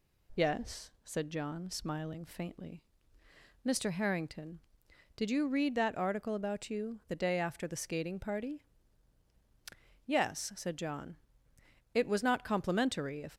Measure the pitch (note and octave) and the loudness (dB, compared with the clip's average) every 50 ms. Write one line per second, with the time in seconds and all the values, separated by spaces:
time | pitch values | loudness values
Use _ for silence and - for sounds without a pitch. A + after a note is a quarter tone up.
0 | _ _ _ _ _ - - - E3 D3+ D3+ A#3+ A3+ - - - - - - _ | _ _ _ _ _ -6 2 4 4 4 4 0 -4 -6 -8 -10 -12 -16 -20 _
1 | _ - - D#3+ D#3 D3+ E3 D#3 D3 D3 D#3 E3 F3+ F#3 - - - D#3+ D3+ D#3 | _ -4 -2 -2 -2 -2 -2 -4 -4 -4 -4 -6 -6 -6 -6 -6 -4 -4 -4 -2
2 | D#3 D#3 D#3+ E3 E3 - - - F3 F3 - - F3+ E3 E3 E3 _ _ _ _ | -4 -6 -6 -8 -10 -10 -8 -6 -6 -6 -6 -10 -12 -12 -12 -14 _ _ _ _
3 | _ _ - - - - - - - - _ _ _ B3 C4 - - G#3 E3 F3 | _ _ -20 -20 -20 -20 -20 -20 -20 -20 _ _ _ 0 0 2 0 0 0 2
4 | G#3+ G3+ F#3+ E3+ D#3+ D3+ - - D#3 D#3+ F3 E3 _ _ - _ _ _ - - | 2 2 2 2 0 -4 -6 -10 -10 -10 -12 -14 _ _ -20 _ _ _ -20 -20
5 | - _ _ - A3 G#3 B3 C#4+ D4+ C#4 C4 C#4 C#4+ D4 A#3+ A#3+ A3+ A3 - - | -20 _ _ -2 0 2 4 2 2 2 2 4 2 4 4 4 2 2 2 2
6 | F#3 F#3+ G3+ G#3+ - A3 G#3+ G#3 G3 G3+ G#3 G#3 - - A3 G#3 G#3+ A3+ A#3 G#3+ | 0 2 0 0 -2 -2 -2 0 0 -2 -2 -4 -4 -4 -4 -2 -2 -4 -6 -10
7 | _ - F3 - F#3 F3+ F3+ F3 E3+ E3+ - - - D#3+ E3 - - - E3+ D#3+ | _ -6 -2 0 2 2 4 4 2 0 -2 -4 -6 -4 -4 -6 -4 -2 -2 -2
8 | D#3+ E3+ F#3+ F#3+ - G#3+ G3+ G#3+ A3+ C4+ D4+ D4 _ _ _ _ _ _ _ _ | 0 -2 -4 -4 -4 -2 -2 -2 -2 -4 -6 -8 _ _ _ _ _ _ _ _
9 | _ _ _ _ _ _ _ _ _ _ _ _ _ - - - - - - - | _ _ _ _ _ _ _ _ _ _ _ _ _ -18 -18 -18 -20 -20 -20 -16
10 | _ - D4 C#4+ F#3 - - - - - G3+ - - F3+ E3 D3+ E3+ D#3 D3 C#3+ | _ 4 4 4 4 4 0 -6 -8 -8 -8 -4 -4 -4 -2 -2 -2 -2 -2 -4
11 | - E3+ E3+ - _ _ _ _ _ _ _ - - - - - _ _ _ A3+ | -6 -10 -12 -14 _ _ _ _ _ _ _ -20 -20 -20 -20 -20 _ _ _ 2
12 | B3 F3+ G#3 G3+ A3+ B3+ B3 - - - A3 F#3+ - F#3 F3 G#3+ B3+ C4+ - F3 | 4 4 2 4 6 4 4 4 2 0 0 2 4 4 4 4 4 2 2 0
13 | C#3+ C#3 C#3+ D3 D3 D#3 - | -2 -4 -4 -6 -8 -10 -10